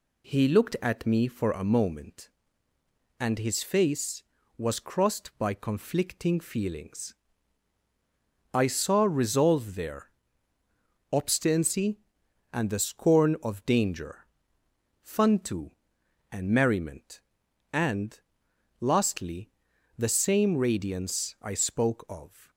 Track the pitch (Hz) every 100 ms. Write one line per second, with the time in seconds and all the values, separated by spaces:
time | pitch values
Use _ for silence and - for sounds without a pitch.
0 | _ _ - 139 135 185 233 - 120 110
1 | 113 113 123 - 113 85 98 120 98 73
2 | 76 - - _ _ _ _ _ _ _
3 | _ _ 117 107 110 - - 190 170 143
4 | - - _ _ _ - 113 - - -
5 | 202 - - _ 104 101 - 104 - 170
6 | 180 - 175 170 - 113 95 78 80 -
7 | - _ _ _ _ _ _ _ _ _
8 | _ _ _ _ _ 127 131 - - 202
9 | 214 143 113 123 160 156 107 92 80 69
10 | - _ _ _ _ _ _ _ _ _
11 | _ 139 - - 165 160 160 - 202 208
12 | _ _ _ _ _ 120 110 104 - -
13 | 170 160 156 156 113 101 - 120 104 82
14 | 71 - _ _ _ _ _ _ _ _
15 | - - 214 208 - 87 71 _ _ _
16 | _ _ _ 104 92 117 131 101 80 69
17 | _ - _ _ _ _ _ 147 165 101
18 | 107 - _ _ _ _ _ _ 120 175
19 | - - 87 85 107 _ _ _ _ -
20 | 117 - - 202 208 156 123 110 101 92
21 | 92 - - - 110 98 - - 117 113
22 | - 90 73 - -